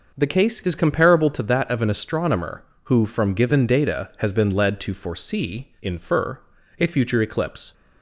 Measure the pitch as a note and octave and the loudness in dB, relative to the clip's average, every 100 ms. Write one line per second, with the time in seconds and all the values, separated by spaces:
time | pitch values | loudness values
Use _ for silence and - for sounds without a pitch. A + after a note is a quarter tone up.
0 | _ - C#3+ F#3 A3 A#3 F3+ D#3+ D#3+ C#3+ | _ -4 0 2 0 0 -6 0 0 4
1 | E3 E3+ D#3 C#3+ A2 B2 - A#2+ A2+ G#2 | 6 6 4 0 -2 0 0 0 0 0
2 | - D#3+ F3 G2+ E2 - _ _ - B2 | -4 -4 0 -2 -4 -10 _ _ 0 2
3 | G#2+ - G2+ F#2 B2 C#3+ A#2 B2+ C3+ D2+ | 2 0 0 0 2 2 2 2 0 -4
4 | - - G#2+ G2+ G#2 F#2+ G2+ G#2 - F#2 | -8 -4 -2 0 0 2 0 -2 -8 -8
5 | F2 E2+ - G#3+ G#2 G#2 C#3 _ G3 E3+ | -8 -6 -6 -4 -6 -8 -14 _ -8 -8
6 | - F3 - C3+ _ _ _ _ E3 C#3+ | -2 -2 -2 -10 _ _ _ _ -2 0
7 | A#2+ A#2 A2 - D#2+ - - _ _ _ | 0 0 0 -2 -4 -6 -14 _ _ _